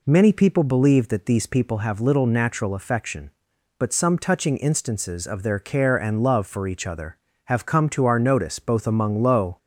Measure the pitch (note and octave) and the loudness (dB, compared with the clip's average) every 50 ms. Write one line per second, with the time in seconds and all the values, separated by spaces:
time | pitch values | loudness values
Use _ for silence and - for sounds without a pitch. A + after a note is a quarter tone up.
0 | _ C#3 D3 F3 G3+ G#3+ G3 - G3 F#3+ - F3+ D#3 B2+ C3 B2+ C3+ C#3+ C#3 C3+ | _ 4 4 6 6 6 6 4 2 4 4 2 0 2 2 4 4 6 6 4
1 | A#2 - A2+ G2 _ - A#2+ A2+ - - - C3 A#2+ - A#2 G#2 A2+ A2+ G#2 G2 | 4 2 -4 -4 _ 0 0 0 0 0 -2 -2 0 0 -4 -4 -4 -4 -4 -2
2 | A2+ C3+ C#3+ C#3+ C3 A#2 A2+ A#2+ A#2 A#2 - - A2+ G2 G2 F#2+ - - B2 A2 | 0 0 2 2 2 2 2 0 0 -2 -4 -4 -6 -4 -6 -6 -4 -4 -4 -4
3 | - - - D#2 D2 C#2+ _ _ _ _ _ _ _ _ _ _ B2+ - - - | -4 -8 -12 -12 -14 -16 _ _ _ _ _ _ _ _ _ _ -4 -2 -2 -2
4 | F3 E3+ F3+ E3+ - - F#3 - - D#3+ C3+ - - D3 D#3 - - - A2 G2+ | 0 0 0 0 0 -2 -2 -2 0 -4 -2 0 0 -2 -2 -2 -4 -6 -6 -6
5 | - F#2+ F2 F2 E2+ - G#2 G2 G2 A2 G2+ G2 _ - - C#3 C3+ C3 B2+ G#2+ | -6 -8 -8 -10 -8 -8 -10 -6 -4 -4 -4 -4 _ -4 -2 0 2 2 0 0
6 | G#2 G#2+ G#2+ A2 A#2 C3 B2+ A2 F#2+ - - G2+ G2 F#2+ F#2 - - F#2+ E2+ D#2+ | -2 -2 -2 0 0 2 2 0 -2 -4 -8 -6 -6 -6 -6 -6 -8 -10 -8 -8
7 | D#2 D#2 - _ _ _ _ _ _ - B2 A#2 - - - D#3+ D3+ D3 - - | -10 -12 -14 _ _ _ _ _ _ -4 -4 -4 -2 0 0 0 0 0 0 0
8 | C3 A#2+ A#2+ A#2 A#2 C3 C3+ B2 F2+ D#2 - - _ - A#2 A2 - A#2 A2 A2 | 2 2 2 2 2 2 2 0 0 -4 -8 -8 _ -2 -2 -2 0 -2 0 0
9 | G#2+ G#2 G#2 G#2+ A#2+ B2+ B2+ A2+ F#2+ F2 F2+ _ _ | 0 0 0 0 2 2 2 2 0 -2 -8 _ _